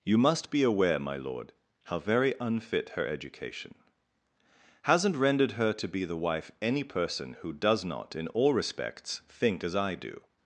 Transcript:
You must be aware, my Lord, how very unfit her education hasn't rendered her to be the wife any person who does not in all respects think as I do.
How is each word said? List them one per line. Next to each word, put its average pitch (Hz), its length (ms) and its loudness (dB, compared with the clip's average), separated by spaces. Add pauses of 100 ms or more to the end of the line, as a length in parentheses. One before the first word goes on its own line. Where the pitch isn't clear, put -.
You 104 140 4
must 147 320 2
be 147 140 2
aware, 95 360 4
my 69 180 -4
Lord, 65 360 -8 (300)
how 87 160 -4
very 120 400 2
unfit 113 560 -2
her 82 120 -2
education - 680 -10 (1080)
hasn't 175 320 4
rendered 135 380 4
her 110 200 2
to - 140 -6
be 92 180 -2
the 85 120 -4
wife 82 340 -2 (100)
any 131 220 0
person 80 580 -4
who 82 120 -6
does 101 320 2
not 67 300 -8
in 80 140 -4
all 135 240 2
respects - 760 -4
think 104 340 0
as 87 120 -4
I 98 200 -2
do. 57 260 -12 (240)